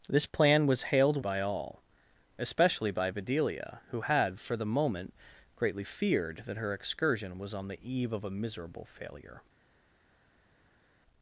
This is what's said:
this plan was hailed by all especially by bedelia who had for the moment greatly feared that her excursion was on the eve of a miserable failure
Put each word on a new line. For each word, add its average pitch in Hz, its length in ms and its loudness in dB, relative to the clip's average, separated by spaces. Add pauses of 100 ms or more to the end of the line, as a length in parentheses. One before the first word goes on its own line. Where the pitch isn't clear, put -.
this 147 160 4
plan 147 420 6
was 131 160 4
hailed 143 380 4
by 98 220 -2
all 98 420 -4 (560)
especially 123 520 4
by 95 200 0
bedelia 104 680 -2 (100)
who 113 120 -2
had 110 380 2
for - 180 -4
the 107 80 -4
moment 107 480 0 (420)
greatly 101 280 0
feared 101 640 0
that 101 100 -6
her 107 160 -2
excursion 101 640 -2
was 101 160 -6
on 98 140 -4
the 98 140 -8
eve 123 320 -2
of 104 120 -4
a 98 60 -4
miserable 95 560 -6
failure - 560 -14 (1800)